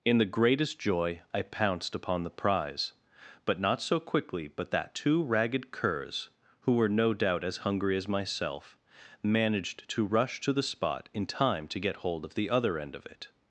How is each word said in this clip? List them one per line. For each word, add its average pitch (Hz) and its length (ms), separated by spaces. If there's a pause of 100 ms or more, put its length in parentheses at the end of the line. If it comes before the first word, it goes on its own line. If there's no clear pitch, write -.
In 120 140
the 101 200
greatest 135 420
joy 85 420 (100)
I 101 120
pounced 98 500
upon 90 300
the 85 80
prize, 82 640 (520)
but 92 140
not 98 240
so 165 160
quickly 95 480
but 87 240
that 80 240
two 156 260
ragged 117 480
curs, 73 600 (320)
who 123 140
were 117 140
no 113 240
doubt 95 300
as 92 140
hungry 98 380
as 95 120
myself, 95 720 (420)
managed 107 680
to 110 180
rush 110 340
to 139 120
the 135 100
spot 73 500
in 101 140
time 95 400
to - 120
get 92 180
hold 82 280
of 80 80
the 101 160
other 110 300
end 71 160
of 69 100
it. - 220 (240)